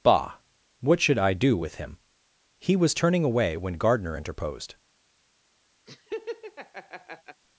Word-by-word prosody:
"Bah! -, -, +4 dB, 0.4 s
What 165 Hz, +7 st, +3 dB
should 145 Hz, -5 st, +4 dB
I 95 Hz, -1 st, +2 dB
do 130 Hz, +6 st, +3 dB
with 80 Hz, -2 st, -6 dB
him?" -, -, -13 dB, 0.6 s
He 185 Hz, -, +1 dB
was 170 Hz, -5 st, +3 dB
turning 170 Hz, 0 st, +2 dB
away 120 Hz, -, +1 dB
when 90 Hz, +1 st, -7 dB
Gardner 100 Hz, -6 st, 0 dB
interposed. 75 Hz, -, -9 dB
120 Hz, 110 wpm, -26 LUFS, -, 0.6 s, Bah